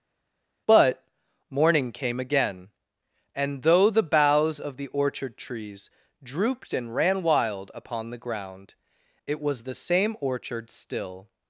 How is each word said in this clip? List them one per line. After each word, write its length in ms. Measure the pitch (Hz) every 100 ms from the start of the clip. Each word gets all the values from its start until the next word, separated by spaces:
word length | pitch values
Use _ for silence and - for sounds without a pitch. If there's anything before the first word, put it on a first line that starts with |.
| _ _ _ _ _ _ -
But, 380 | 220 135 - _ _ _ _ _
morning 440 | 131 160 160 127
came 280 | - 127 123
again, 500 | 127 139 117 92 92 _ _ _ _ _ _ -
and 260 | 143 139
though 300 | 143 175 208
the 120 | 208
boughs 560 | 165 156 147 151 156 151
of 180 | 143 127
the 100 | 139
orchard 500 | 143 143 - 131 113
trees 540 | - 120 104 98 - _ _ _
drooped 500 | 123 139 226 254 -
and 220 | 135 117 120
ran 260 | 170 190
wild 480 | 165 143 117 101 98 120
upon 340 | - 117 113
the 80 | 120
ground, 560 | 120 107 98 95 98 _ _ _ _ _ -
it 120 | 147
was 240 | 147 127
the 120 | 120 127
same 400 | - 180 208 208
orchard 500 | 139 127 - 117 117
still. 600 | - - 120 95 92 101 _